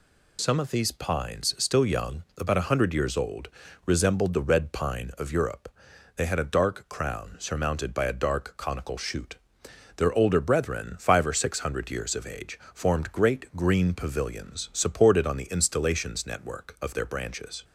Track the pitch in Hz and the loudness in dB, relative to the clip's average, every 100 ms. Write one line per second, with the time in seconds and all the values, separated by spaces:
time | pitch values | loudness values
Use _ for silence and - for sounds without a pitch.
0 | _ _ _ - - 143 143 120 110 - | _ _ _ -4 0 0 0 -2 -2 -4
1 | - 78 60 53 - - - 131 123 64 | -2 -2 -2 -6 -6 -4 2 2 2 0
2 | 58 73 - - 98 95 90 135 104 78 | -2 -8 -12 -6 0 0 2 2 2 2
3 | 67 71 62 55 - - - - - 87 | 0 -2 -4 -6 -14 -20 -20 -10 0 4
4 | 95 95 98 87 73 82 76 - 73 62 | 4 4 2 0 2 2 2 -4 -4 -4
5 | 60 - 73 82 73 - - _ - - | -8 -8 -4 -2 -2 -4 -16 _ -20 -20
6 | - - 92 87 73 85 98 - - - | -16 -4 -2 -2 2 2 2 0 -16 -6
7 | 73 55 53 - - 76 76 73 67 64 | -6 -6 -10 -12 -6 -2 -2 -2 -4 -2
8 | 65 64 71 71 - - - 67 67 62 | -2 0 0 -2 -4 -10 -8 -6 -6 -8
9 | - - 58 - _ _ - - - - | -6 -8 -10 -18 _ _ -20 -20 -20 0
10 | 85 113 110 87 71 151 123 60 57 - | 2 6 6 4 4 2 2 -8 -10 -4
11 | - 90 78 73 - - 78 67 - 60 | 4 6 4 0 -2 -4 -4 -6 -6 -8
12 | - - 64 - - - - - 92 85 | -4 -6 -6 -12 -12 -14 -18 -2 2 2
13 | 78 - 110 131 - 92 87 95 90 87 | -2 2 2 2 -8 0 4 4 4 0
14 | 78 71 62 58 50 - - - - - | -4 -2 -4 -6 -12 -12 -8 -2 -2 8
15 | 113 95 76 67 65 87 - 78 80 82 | 8 8 2 -4 -4 0 0 2 0 0
16 | 62 57 - 55 60 - - - - 64 | -4 -8 -8 -8 -8 -12 -14 -8 -6 -6
17 | 58 69 62 - - - - | -6 -6 -8 -10 -12 -14 -14